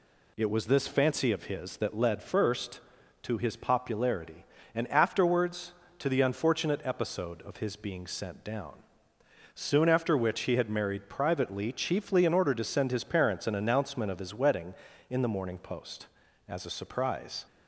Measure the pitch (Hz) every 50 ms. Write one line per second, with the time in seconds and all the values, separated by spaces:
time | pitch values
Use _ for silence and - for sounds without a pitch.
0 | _ _ _ _ _ _ _ - 110 104 104 113 90 104 131 139 - - - 139
1 | 139 156 147 - - 120 101 90 - - 98 85 80 - - - 110 101 - 107
2 | 123 117 107 101 - - - 196 185 120 120 - - - - - - - - _
3 | - _ _ _ - - 120 101 117 113 - - - - 127 120 - - 113 104
4 | 123 127 110 87 82 80 80 85 - _ - - - - - 110 117 - 135 147
5 | 170 185 - - 180 170 175 175 175 175 175 - - - - - - - - _
6 | - 139 131 131 131 127 123 - - 160 160 - - 151 147 143 - 131 123 -
7 | 117 - - - 90 85 85 - - 101 - - 110 104 - - - 104 92 90
8 | 90 - - - 101 90 78 - - 104 110 107 85 73 - - - _ _ _
9 | _ _ _ _ _ _ _ - - - _ - - - - 147 160 165 160 165
10 | - - 160 131 117 110 107 - - - 123 123 117 107 107 107 104 101 98 98
11 | - - - - 139 156 170 147 131 - 98 101 104 113 - - - - 170 208
12 | - - 196 180 180 165 160 185 180 151 127 110 113 - - 151 135 127 127 120
13 | - - - 170 147 113 95 85 - 113 104 101 104 113 120 135 139 - - 123
14 | 110 101 92 87 95 90 101 110 135 147 127 92 82 87 95 - - - - -
15 | - _ 127 127 127 117 104 95 95 90 90 92 - - 90 80 - - - -
16 | - - _ _ _ _ _ _ _ - 95 92 - 87 - - - - - 127
17 | 131 131 98 64 - - - - - _ _ _ _